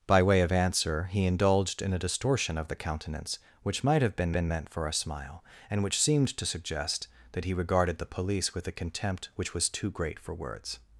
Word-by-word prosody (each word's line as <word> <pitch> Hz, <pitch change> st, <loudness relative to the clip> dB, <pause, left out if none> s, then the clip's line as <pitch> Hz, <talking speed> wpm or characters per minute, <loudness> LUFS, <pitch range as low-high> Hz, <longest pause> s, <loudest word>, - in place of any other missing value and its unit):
By 95 Hz, -2 st, +8 dB
way 95 Hz, 0 st, +7 dB
of 90 Hz, -, +2 dB
answer 90 Hz, -3 st, +2 dB
he 95 Hz, 0 st, 0 dB
indulged 95 Hz, 0 st, +3 dB
in 95 Hz, -1 st, -1 dB
a 90 Hz, -, -1 dB
distortion 90 Hz, +1 st, +1 dB
of 80 Hz, -1 st, -4 dB
the -, -, -5 dB
countenance 75 Hz, 0 st, -5 dB, 0.3 s
which 100 Hz, +4 st, -2 dB
might 150 Hz, +3 st, +5 dB
have 115 Hz, -7 st, +2 dB
been 85 Hz, -1 st, -1 dB
been 85 Hz, -1 st, 0 dB
meant 80 Hz, -4 st, -4 dB
for 80 Hz, -2 st, -4 dB
a 75 Hz, -, -4 dB
smile, 75 Hz, -4 st, -4 dB, 0.3 s
and 100 Hz, -1 st, 0 dB
which 100 Hz, -, +1 dB
seemed 145 Hz, -4 st, +5 dB
to -, -, -3 dB
suggest 80 Hz, -4 st, -2 dB, 0.2 s
that 90 Hz, -, -5 dB
he 95 Hz, +1 st, -2 dB
regarded 90 Hz, -1 st, +2 dB
the -, -, -9 dB
police 95 Hz, 0 st, -1 dB
with 90 Hz, 0 st, -7 dB
a 95 Hz, -, -4 dB
contempt 90 Hz, +2 st, -5 dB
which -, -, -4 dB
was -, -, +3 dB
too -, -, -4 dB
great -, -, -5 dB
for -, -, -10 dB
words. 65 Hz, -, -8 dB
90 Hz, 220 wpm, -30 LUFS, 85-100 Hz, 0.3 s, By